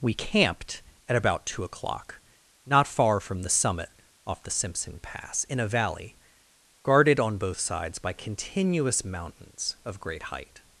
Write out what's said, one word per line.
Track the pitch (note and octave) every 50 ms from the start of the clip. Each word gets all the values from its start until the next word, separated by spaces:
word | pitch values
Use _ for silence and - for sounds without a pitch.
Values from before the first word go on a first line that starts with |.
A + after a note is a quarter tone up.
We | C3+ A#2+ G#2+
camped | - - - - G#3+ F3+ F#2+ F2 - - - - - - - - _ _
at | - B2
about | A#2+ G#2 G#2+ F2 - -
two | - - - F#2
o'clock, | - - - - - - - - - - - _ _ _ _ _ _ _ _ _
not | B2+ C#3+ C#3+ C#3+
far | - - - B2+ A2 G#2+ G2
from | - - F#2+ F#2 F#2
the | -
summit | - - - A#2 F#2 E2 E2 - _ - _ _ _ _ _
off | G#2+ E2+ - -
the | -
Simpson | - - - F#2 E2+ - - - D#2+ E2
Pass, | - - - - - - - - -
in | - C#3 B2+
a | A#2
valley | G#2 A2+ A#2+ A2 F#2+ D#2+ E2+ F2 A2+ - - _ _ _ _ _ _ _ _ _ _ _ _ _
guarded | C#3 C3+ C#3+ D3 D3+ C#3+ C3
on | A#2+ A2 G#2
both | F#2+ G2+ F#2+ F2 -
sides | - - F2 E2 E2+ E2 E2 -
by | - F2+
continuous | F#2 - - A2 G#2 - - - - G3 F#3+ F#3 F3+ D#3+ C#3 C3 A#2 - -
mountains | G2 F#2 F2 E2+ E2+ - - - - - - - - - - -
of | A#2+ G2 G2
great | - E2 E2 D#2+ -
height. | - C#2 C2+ C#2 _ _ - _ _ _ _